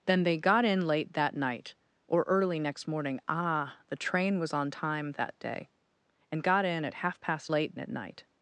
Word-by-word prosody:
"Then 185 -1 +5
they 170 -2 +3
got 200 +9 +6
in 190 -4 +3
late 150 0 +1
that 150 -2 +1
night 130 -5 -3 0.3
or 170 +1 +4
early 185 -3 +2
next 145 0 -4
morning. 150 -4 -3
Ah, 160 -3 0
the - - -5
train 185 +1 +1
was 160 -2 -3
on 145 -1 0
time 150 0 -3
that 140 - -4
day, - - -7 0.6
and 155 0 -3
got 185 +3 +5
in 170 -4 0
at 145 - -4
half 180 0 -3
past 160 -1 -3
late 155 0 +1
at - - -8
night. - - -9
160 Hz, 200 wpm, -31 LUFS, 150-180 Hz, 0.6 s, got